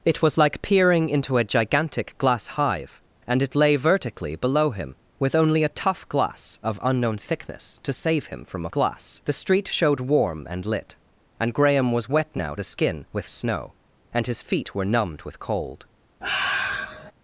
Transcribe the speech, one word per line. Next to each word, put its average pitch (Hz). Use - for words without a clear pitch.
It -
was 151
like 151
peering 180
into 139
a 120
gigantic 127
glass 123
hive, 95
and 127
it 135
lay 147
vertically 127
below 143
him 82
with 135
only 156
a 147
tough -
glass -
of 107
unknown 120
thickness -
to 139
save 160
him 62
from 85
a 85
glass. -
The 143
street 196
showed 147
warm 117
and 90
lit, 104
and 117
Graham 143
was 117
wet 151
now 76
the 101
skin 87
with 101
snow, 82
and 120
his 123
feet -
were 98
numbed 101
with -
cold. 76